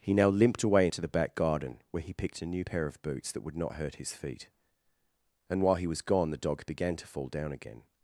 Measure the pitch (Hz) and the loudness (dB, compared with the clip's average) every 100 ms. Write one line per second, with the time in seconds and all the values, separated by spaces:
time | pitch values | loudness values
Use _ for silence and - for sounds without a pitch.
0 | - 98 101 98 120 - 110 101 90 82 | 4 6 6 6 4 4 4 6 4 0
1 | 82 85 78 - 80 76 67 60 _ 87 | -2 0 0 0 0 0 -4 -12 _ -8
2 | 85 92 92 - 82 90 90 90 76 - | -8 -6 -6 -6 -6 -4 -4 -2 -4 -6
3 | 78 67 - - 64 76 82 76 76 - | -6 -6 -6 -8 -8 -4 -6 -4 -8 -6
4 | 67 - 73 60 - _ _ _ _ _ | -12 -8 -10 -10 -16 _ _ _ _ _
5 | _ _ _ _ _ 95 95 90 87 80 | _ _ _ _ _ 2 4 4 0 -4
6 | - 95 82 73 78 73 - 76 87 82 | 2 2 2 -2 -2 -4 -6 -4 -2 -4
7 | - 76 67 76 76 65 57 57 _ _ | -8 -8 -6 -6 -6 -8 -12 -18 _ _